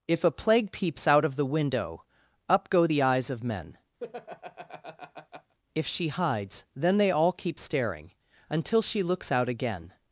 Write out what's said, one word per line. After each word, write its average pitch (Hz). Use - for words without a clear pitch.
If 165
a 170
Plague 220
peeps -
out 151
of 139
the 143
window, 127
Up 190
go 170
the 151
eyes 131
of 117
men; 98
If 156
she 165
hides, 127
then 175
they 202
all 165
keep -
staring 101
Until 165
she 214
looks 180
out 123
again. 113